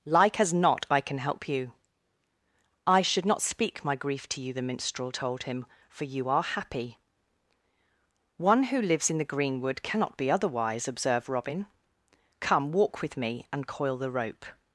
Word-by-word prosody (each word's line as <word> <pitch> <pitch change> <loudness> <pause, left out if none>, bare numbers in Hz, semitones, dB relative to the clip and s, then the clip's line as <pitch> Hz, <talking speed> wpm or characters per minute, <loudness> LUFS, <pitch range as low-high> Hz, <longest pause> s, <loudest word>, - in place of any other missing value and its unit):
Like 180 +8 +6
as 205 -6 +4
not 175 0 +4
I 140 -1 +5
can 140 0 -5
help 140 +4 -4
you." 130 -4 -3 1.1
"I 185 +1 +8
should 190 +1 +2
not 210 - +3
speak 225 -8 -1
my 140 -1 0
grief 140 0 -5
to 135 - -3
you," 130 0 -6
the 130 - -5
minstrel 125 0 -4
told 130 0 -4
him, 125 -2 -6 0.2
"for 150 - -8
you 135 -2 -5
are 135 - +4
happy." 120 -2 -5 1.4
"One 210 +10 +5
who 265 -1 0
lives 165 -5 +3
in 160 - 0
the 155 - 0
greenwood 135 -2 -2
cannot 215 -1 -1
be 135 -1 -1
otherwise," 120 - 0
observed 120 -1 0
Robin. 140 +9 -3 0.7
"Come, 145 +1 +2
walk 205 +4 +2
with 155 -4 -5
me, 120 -2 -4
and 135 0 -4
coil 135 -3 -2
the 130 0 -4
rope." 120 -4 -5
140 Hz, 170 wpm, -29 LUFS, 130-170 Hz, 1.4 s, I